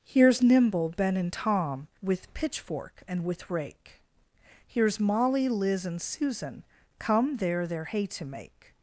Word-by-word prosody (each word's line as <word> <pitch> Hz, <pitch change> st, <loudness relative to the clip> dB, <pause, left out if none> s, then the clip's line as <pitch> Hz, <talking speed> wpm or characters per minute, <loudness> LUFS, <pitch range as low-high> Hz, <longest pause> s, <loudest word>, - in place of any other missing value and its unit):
Here's 255 Hz, -2 st, +6 dB
nimble 240 Hz, -10 st, +6 dB
Ben 190 Hz, +3 st, 0 dB
and 180 Hz, -2 st, -1 dB
Tom, 160 Hz, -10 st, -1 dB
With 190 Hz, -1 st, -3 dB
pitchfork, 315 Hz, -1 st, -6 dB
and 180 Hz, -2 st, -4 dB
with 175 Hz, +1 st, -6 dB
rake; 165 Hz, -5 st, -7 dB, 0.6 s
Here's 220 Hz, -3 st, +1 dB
Molly, 250 Hz, +6 st, +2 dB
Liz, 195 Hz, -5 st, 0 dB
and 170 Hz, -1 st, -6 dB
Susan, 280 Hz, -, -4 dB, 0.4 s
Come 240 Hz, +6 st, +2 dB
there 175 Hz, -4 st, -1 dB
their 165 Hz, -2 st, -5 dB
hay 205 Hz, +4 st, -3 dB
to 170 Hz, -, -8 dB
make. 135 Hz, 0 st, -15 dB
195 Hz, 145 wpm, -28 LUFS, 175-235 Hz, 0.6 s, Here's